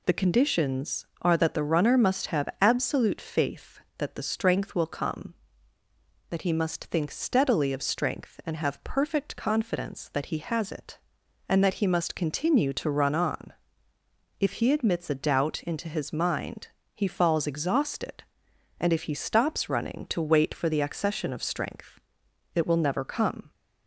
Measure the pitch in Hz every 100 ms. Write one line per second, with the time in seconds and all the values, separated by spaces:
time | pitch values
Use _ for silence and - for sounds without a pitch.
0 | - 180 185 165 285 - 139 131 143 -
1 | - _ 175 170 165 160 147 160 214 254
2 | 202 - - 156 143 - 208 247 - 277
3 | 226 - - - 135 160 - - _ -
4 | 147 - - - 185 185 196 175 160 -
5 | 143 - 170 - _ _ _ _ _ _
6 | _ _ _ 165 180 160 160 - - 165
7 | 147 - - 247 277 190 139 135 - -
8 | 135 - - - - 156 151 - - -
9 | 294 294 - - - 220 - - 123 -
10 | - 147 - 156 - 233 208 - - -
11 | _ _ _ _ - 190 190 - 190 175
12 | - - 160 - 330 277 139 139 160 143
13 | 143 151 170 - - - _ _ _ _
14 | _ _ _ _ 196 - 233 302 220 175
15 | - 135 151 135 147 - - 160 160 151
16 | 147 156 175 147 76 - - _ _ _
17 | 196 - 175 156 143 143 160 233 294 -
18 | - - - _ _ _ _ _ 175 165
19 | - 143 - 220 285 - - 127 - -
20 | - - 156 156 156 - 165 151 143 -
21 | 202 - 156 123 - - - - - -
22 | _ _ _ _ _ 170 165 170 151 131
23 | 135 - 208 - - _ _ _